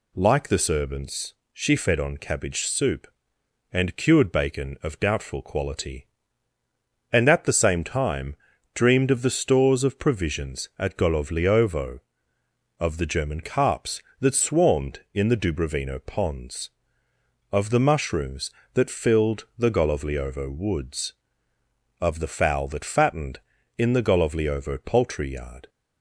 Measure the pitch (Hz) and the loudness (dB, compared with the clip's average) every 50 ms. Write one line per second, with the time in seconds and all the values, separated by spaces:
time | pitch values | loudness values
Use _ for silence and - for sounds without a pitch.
0 | _ _ _ 95 90 107 127 143 - - 107 87 - - 80 73 73 67 69 69 | _ _ _ 2 4 4 4 4 2 0 0 0 2 0 0 0 0 -2 -6 -8
1 | 69 - - - - - _ _ _ _ _ - - - 147 135 - - 85 73 | -8 -8 -10 -10 -10 -12 _ _ _ _ _ -6 0 0 0 2 2 0 0 0
2 | 71 71 71 73 - - 80 69 - 69 67 - - - - - 143 123 82 71 | 0 -4 -6 -8 -6 -6 -6 -6 -4 -6 -6 -6 -6 -4 -2 0 0 0 -2 -4
3 | - _ _ _ _ _ _ _ _ _ _ _ _ _ - 92 90 87 - - | -8 _ _ _ _ _ _ _ _ _ _ _ _ _ -2 0 0 0 -2 -2
4 | - 151 160 156 127 85 - 76 71 71 - - 69 67 69 - - 80 - _ | 2 6 6 6 6 4 2 0 0 0 -4 -6 -8 -8 -10 -8 -8 -10 -6 _
5 | - 101 107 - - - - 69 - - - 76 71 69 69 - - 69 65 64 | -2 0 0 -2 -4 -8 -10 -10 -10 -6 -4 -4 -4 -4 -6 -8 -10 -10 -12 -14
6 | _ _ _ _ _ _ _ _ _ _ _ _ _ _ _ _ _ _ _ _ | _ _ _ _ _ _ _ _ _ _ _ _ _ _ _ _ _ _ _ _
7 | _ _ - 120 117 139 160 175 - - 123 - - 104 90 85 80 - - 131 | _ _ 2 4 6 6 4 4 2 0 2 4 4 4 2 2 -2 -4 -4 -2
8 | 135 107 73 69 67 69 71 _ _ _ _ _ _ _ _ - 117 123 127 131 | -2 -2 -2 -4 -6 -8 -10 _ _ _ _ _ _ _ _ 2 4 4 6 4
9 | 135 131 135 123 123 127 - - - - 135 131 131 135 135 127 131 135 - _ | 4 2 0 0 0 -2 -2 -2 0 2 4 4 6 4 4 2 0 -2 -2 _
10 | - 156 127 95 90 76 - - 71 67 65 - - - _ - 98 95 - - | 0 0 0 0 -2 -4 -4 -4 -8 -10 -10 -12 -14 -14 _ -6 -6 -6 -2 0
11 | 101 85 80 76 73 - 82 82 85 95 104 113 117 104 85 73 67 62 64 64 | 2 2 2 0 -2 -2 -2 0 2 4 4 4 4 2 0 -4 -4 -6 -10 -14
12 | _ _ _ _ _ _ _ _ _ _ _ _ _ _ _ _ 85 85 78 80 | _ _ _ _ _ _ _ _ _ _ _ _ _ _ _ _ -2 -2 -2 -2
13 | 87 80 - 85 76 73 76 78 - - - 139 139 120 80 - _ - - - | -4 -2 -2 -2 -2 -2 -6 -8 -10 -6 -2 0 0 0 0 -2 _ -12 -12 -12
14 | _ _ _ _ 127 139 - - - - 143 165 180 151 92 71 67 67 - - | _ _ _ _ 0 0 2 2 -2 0 2 4 4 4 4 2 -2 -6 -10 -14
15 | _ _ _ 98 101 113 123 104 101 87 76 76 82 78 78 71 67 67 67 67 | _ _ _ 0 2 2 2 2 0 -2 0 0 -2 -2 -2 -4 -4 -4 -8 -8
16 | _ - - - 101 80 71 64 62 60 - - - - _ _ _ _ _ _ | _ -8 -4 -2 -2 -2 -4 -8 -12 -14 -12 -14 -14 -14 _ _ _ _ _ _
17 | _ _ _ _ _ _ _ _ _ _ - 101 107 107 117 120 131 143 151 147 | _ _ _ _ _ _ _ _ _ _ -2 -2 0 2 2 2 4 4 2 2
18 | - - - 80 69 65 67 67 - - _ _ _ _ _ 127 127 - - - | 0 -2 -2 -4 -4 -4 -8 -10 -12 -14 _ _ _ _ _ 0 0 0 -2 -2
19 | - 120 113 110 107 110 110 - - _ _ - 117 117 107 90 80 76 76 71 | 2 4 4 6 4 2 0 -4 -8 _ _ 0 0 2 2 2 2 2 0 -2
20 | 80 76 73 71 69 67 65 69 67 67 69 76 95 107 95 73 65 64 - - | -2 -4 -4 -2 -4 -4 -6 -6 -8 -8 -6 -4 -4 -2 -2 -2 -4 -8 -10 -8
21 | - - _ _ _ _ _ _ _ _ _ _ _ _ _ _ _ _ _ _ | -10 -10 _ _ _ _ _ _ _ _ _ _ _ _ _ _ _ _ _ _
22 | 90 85 80 80 80 - - - 87 78 71 69 69 69 73 73 - - - - | -2 -2 0 -2 -6 -6 -2 0 0 2 2 0 -4 -4 -6 -8 -8 -2 2 2
23 | 151 - - 82 73 67 65 - _ _ _ _ _ _ _ - 120 120 123 127 | 2 2 0 -4 -8 -8 -10 -12 _ _ _ _ _ _ _ 0 0 2 2 2
24 | 110 110 95 90 82 78 78 80 78 73 71 71 69 73 69 67 _ - - 123 | 4 4 4 4 4 2 0 -2 -2 -2 -2 -4 -4 -6 -8 -8 _ 2 2 2
25 | 127 - - - 76 67 65 62 60 60 62 65 - _ _ _ _ _ _ _ | 2 2 -4 -6 -6 -6 -6 -10 -12 -14 -18 -20 -20 _ _ _ _ _ _ _